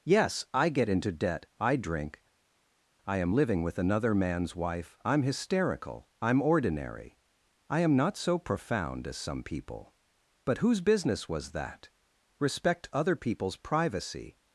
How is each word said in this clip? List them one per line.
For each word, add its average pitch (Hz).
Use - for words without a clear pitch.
Yes, 185
I 151
get 127
into 95
debt, 82
I 120
drink, 82
I 98
am 90
living 113
with 85
another 104
man's 87
wife, 85
I'm 135
hysterical, 127
I'm 123
ordinary. 76
I 151
am 160
not 147
so 175
profound 76
as 67
some 65
people, -
but 127
whose 214
business 170
was 73
that? -
Respect -
other 160
people's 101
privacy." 107